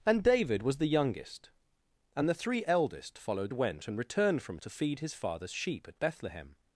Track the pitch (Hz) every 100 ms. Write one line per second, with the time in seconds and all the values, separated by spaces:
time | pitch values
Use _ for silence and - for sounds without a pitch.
0 | - 226 214 247 160 101 117 143 156 151
1 | 139 87 - - - _ _ _ _ _
2 | _ - 151 165 226 240 202 175 139 71
3 | - - - 98 101 120 120 76 - 107
4 | - - 208 156 - 85 - - 151 143
5 | 156 - 95 82 90 - - 135 - -
6 | 156 - 92 85 71 71 _